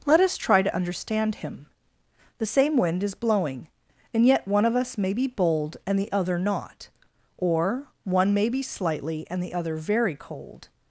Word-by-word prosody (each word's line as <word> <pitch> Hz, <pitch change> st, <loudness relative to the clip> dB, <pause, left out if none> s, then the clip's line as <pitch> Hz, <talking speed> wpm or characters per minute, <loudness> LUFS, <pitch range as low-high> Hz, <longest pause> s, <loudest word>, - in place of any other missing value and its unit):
Let 310 Hz, +3 st, +7 dB
us 375 Hz, 0 st, +4 dB
try 190 Hz, -, +5 dB
to 190 Hz, -, -1 dB
understand 215 Hz, +5 st, -2 dB
him: -, -, -10 dB, 0.7 s
the 225 Hz, -, -1 dB
same 275 Hz, +7 st, +3 dB
wind 180 Hz, -6 st, +2 dB
is 205 Hz, -1 st, -2 dB
blowing, 185 Hz, -, -1 dB, 0.5 s
and 230 Hz, +1 st, +4 dB
yet 260 Hz, -5 st, +4 dB
one 205 Hz, +2 st, +3 dB
of 230 Hz, +1 st, +2 dB
us 250 Hz, -1 st, -1 dB
may 195 Hz, -1 st, 0 dB
be 255 Hz, +5 st, 0 dB
bold 165 Hz, -, -1 dB
and 195 Hz, 0 st, +1 dB
the 200 Hz, +3 st, -4 dB
other 185 Hz, -3 st, 0 dB
not, 200 Hz, +3 st, -4 dB, 0.5 s
or 180 Hz, -, 0 dB, 0.2 s
one 185 Hz, +1 st, +2 dB
may 205 Hz, +2 st, +2 dB
be 265 Hz, +3 st, -2 dB
slightly 160 Hz, -, -4 dB
and 180 Hz, 0 st, -3 dB
the 180 Hz, -, -8 dB
other 165 Hz, -2 st, -3 dB
very 210 Hz, +3 st, 0 dB
cold -, -, -14 dB
200 Hz, 180 wpm, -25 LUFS, 175-230 Hz, 0.7 s, Let